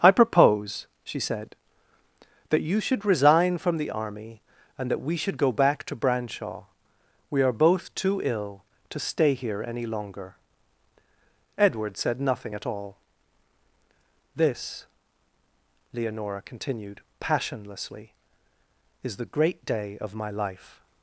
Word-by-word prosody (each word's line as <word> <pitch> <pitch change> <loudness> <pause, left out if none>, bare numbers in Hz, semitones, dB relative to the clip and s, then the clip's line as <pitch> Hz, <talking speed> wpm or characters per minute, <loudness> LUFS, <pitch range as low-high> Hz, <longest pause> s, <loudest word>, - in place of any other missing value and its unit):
"I 180 - +13
propose," 170 - +6 0.2
she - - -5
said, - - -3 0.9
"that 155 - +4
you 185 +7 +1
should 215 -1 -1
resign 175 0 +6
from 175 -1 0
the 150 -1 -3
Army 110 +1 -7 0.4
and 130 -1 -3
that - - 0
we 160 +6 -2
should 170 +4 -2
go 140 -3 +3
back 135 +2 +3
to - - -6
Branshaw. 125 -1 -2 0.6
We 135 -2 +3
are 130 -1 +3
both 165 +9 +4
too 195 +1 0
ill 100 -4 -3 0.3
to - - -6
stay 150 -3 +3
here 115 -5 -4
any 120 +1 -5
longer." 100 -4 -7 1.2
Edward 105 -3 +3
said 120 +1 0
nothing 130 -6 -1
at 105 - -7
all. 100 -2 -6 1.4
"This," - - 0 1.1
Leonora 110 -4 -4
continued 115 -5 -7 0.2
passionlessly, 100 -2 -4 0.9
"is 100 - -5
the 120 - -5
great 155 +7 0
day 105 -2 -3
of 105 -2 -7
my 110 -1 -5
life." 100 -2 -6
120 Hz, 130 wpm, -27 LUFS, 105-150 Hz, 1.4 s, I